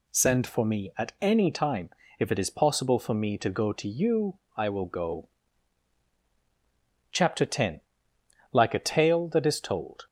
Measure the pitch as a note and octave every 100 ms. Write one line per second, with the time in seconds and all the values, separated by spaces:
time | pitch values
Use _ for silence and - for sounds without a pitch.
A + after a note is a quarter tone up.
0 | _ - C3 B2+ A#2 - A2 G#2+ G2 -
1 | A2+ _ G3+ A3+ F3+ - D3+ A2 E2 _
2 | - - A2 G2+ F#2+ - D3+ D3 C3 B2
3 | - G#2+ G#2+ G2+ G#2+ F#2+ G#2+ G2+ G#2 A2+
4 | A3+ A3+ G3+ F3+ _ - G#2+ G2+ F2+ F2+
5 | E2+ D#2+ - _ _ _ _ _ _ _
6 | _ _ _ _ _ _ _ _ _ _
7 | _ - E3+ - - - G#2+ D#2 _ _
8 | _ _ _ _ _ B2+ A2+ G#2+ - -
9 | D#3+ E3+ E3+ D#3+ D3 D3 - F#2 C2+ -
10 | -